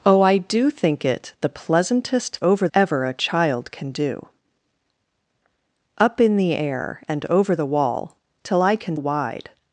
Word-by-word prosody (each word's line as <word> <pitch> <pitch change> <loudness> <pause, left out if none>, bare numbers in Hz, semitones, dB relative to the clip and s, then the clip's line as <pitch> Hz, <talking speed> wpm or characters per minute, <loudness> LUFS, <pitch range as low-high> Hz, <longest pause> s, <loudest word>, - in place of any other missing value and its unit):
Oh, 195 -1 +7
I 190 0 +6
do 225 +9 +1
think 165 - -1
it 130 -3 -3
the - - 0
pleasantest 245 +9 -1
over 190 +1 +3
Ever 170 -9 +3
a 130 - -4
child 150 -5 0
can 135 - -10
do! 140 -1 -4 1.7
Up 230 +3 +2
in 220 -3 +5
the 180 -5 +2
air 140 -4 -5
and 150 -2 -4
over 190 +2 +3
the 160 -3 -2
wall, 145 0 -2 0.3
Till 180 - +1
I 195 +3 +4
can 170 -7 -6
wide. 145 -1 -4
175 Hz, 155 wpm, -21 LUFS, 145-200 Hz, 1.7 s, Oh